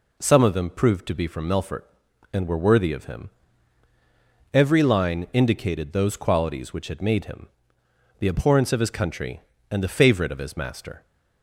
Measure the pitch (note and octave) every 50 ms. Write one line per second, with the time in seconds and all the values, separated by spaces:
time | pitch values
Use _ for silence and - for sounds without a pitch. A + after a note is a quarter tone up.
0 | _ _ _ _ - - D3+ C#3 B2+ G#2+ E2 F#2 F2+ E2+ - - - A#2+ G#2 F#2
1 | - - F2 D#2+ F2 D#2+ - E2 D#2 E2+ F#2+ G2 F2+ - - - _ _ _ _
2 | _ _ _ _ _ _ - G2 F2+ E2 E2+ E2 E2 G#2 A2+ A2+ F#2 D#2+ D2 C2
3 | - - A#1+ A1+ - - _ _ _ _ _ _ _ _ _ _ _ _ _ _
4 | _ _ _ _ _ _ _ _ _ _ - C3+ C#3+ C#3 E3 D#3+ D3+ C3 A2+ G2
5 | F#2 F2 E2+ E2+ F2+ - - B2 C3 A2+ G#2+ - - F#2+ E2 D#2 D#2+ D2 - G2
6 | G2 G2+ - - - - F#2+ E2 E2 D#2+ D2 C2 B1+ - - E2+ - - D#2 D2
7 | F#2 G#2+ A2+ G2+ E2+ - - - - - _ _ _ _ _ _ _ _ _ _
8 | _ _ _ _ G#2 F#2+ F2 - - D3 C#3+ C#3 B2+ - C3+ A2+ A2+ G#2+ - -
9 | G2 E2 - - D2 B1 B1 - _ _ _ _ _ _ G#2+ G2+ F#2+ F#2 - -
10 | C#3 C3 A2 F2 E2+ C#2+ C#2 C2 C#2 C2+ - D#2+ C#2 B1 - - - - - -
11 | _ _ _ _ _ _ _ _